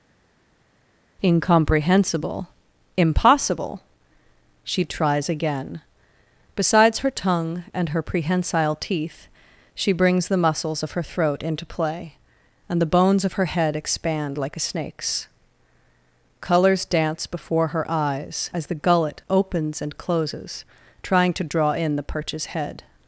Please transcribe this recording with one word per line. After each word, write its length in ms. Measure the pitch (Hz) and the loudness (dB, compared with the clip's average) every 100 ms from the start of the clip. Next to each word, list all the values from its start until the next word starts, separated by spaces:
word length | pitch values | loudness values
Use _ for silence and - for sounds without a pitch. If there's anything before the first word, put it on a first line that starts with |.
| _ _ _ _ _ _ _ _ _ _ _ - | _ _ _ _ _ _ _ _ _ _ _ -2
Incomprehensible! 1300 | 185 170 - 170 151 156 151 190 190 156 151 - 180 _ _ _ _ - | 2 2 4 4 6 2 4 4 4 -2 -4 -8 -10 _ _ _ _ 0
Impossible! 880 | 165 151 226 277 - 165 - - _ _ _ _ _ _ _ _ | 2 6 6 6 2 -4 -4 -8 _ _ _ _ _ _ _ _
She 200 | - - | -6 -4
tries 440 | 170 - 156 147 143 | -4 0 0 0 -2
again. 520 | 156 156 143 156 165 _ _ _ _ _ _ _ - | -2 -2 -4 -8 -12 _ _ _ _ _ _ _ -2
Besides 440 | 190 220 226 226 | 2 6 6 4
her 100 | 269 | -2
tongue 540 | - 190 170 165 175 170 | 0 0 0 0 -6 -6
and 160 | - 165 | -4 -2
her 100 | 165 | -2
prehensile 760 | - 180 151 180 175 165 156 | -2 -4 0 0 0 0 0
teeth, 540 | 151 - 175 156 - - _ _ _ _ | -2 -4 -4 -4 -10 -20 _ _ _ _
she 180 | - - | -4 -2
brings 360 | 170 180 180 170 | 2 4 2 0
the 100 | 190 | 2
muscles 440 | 165 156 160 156 | 2 0 -4 -4
of 100 | 156 | -4
her 100 | 180 | -6
throat 400 | 160 - 156 143 | -6 -2 0 0
into 240 | 160 156 - | -4 -6 -8
play, 480 | - 156 165 165 _ _ _ _ _ _ | -4 -4 -4 -12 _ _ _ _ _ _
and 100 | 175 | -2
the 60 | 165 | 2
bones 380 | 180 185 196 | 4 4 4
of 100 | 185 | 0
her 100 | - | 0
head 320 | 175 175 160 | 0 0 0
expand 640 | 151 - - 170 156 143 143 | -2 -4 -4 -2 -2 -4 -4
like 180 | 139 | -6
a 60 | 160 | -4
snake's. 680 | - 170 147 - - - - _ _ _ _ _ _ _ _ _ _ _ | -6 -4 -8 -8 -6 -6 -8 _ _ _ _ _ _ _ _ _ _ _
Colours 460 | - 180 190 190 | 2 4 4 2
dance 420 | - 165 156 160 - | 0 0 0 -2 -8
before 420 | 170 - 165 160 | -10 -2 0 0
her 160 | 165 - | -2 -2
eyes 600 | 160 147 139 - - - | -2 0 -2 -6 -8 -6
as 140 | 175 156 | -6 -6
the 80 | |
gullet 480 | 156 185 175 156 - - | -2 2 2 0 -6 0
opens 500 | 190 196 175 156 151 | 0 2 -2 -2 -4
and 160 | 147 - | -8 -8
closes, 680 | - 170 151 - - - - _ - _ | -2 0 -2 -6 -12 -14 -16 _ -20 _
trying 280 | - 185 180 | 0 2 2
to 100 | - | 0
draw 280 | 165 170 151 | -2 0 0
in 240 | 143 160 147 | 0 0 -2
the 60 | |
perch's 440 | 143 156 151 160 - | -4 -6 -6 -8 -6
head. 360 | 165 147 - _ _ | -6 -6 -10 _ _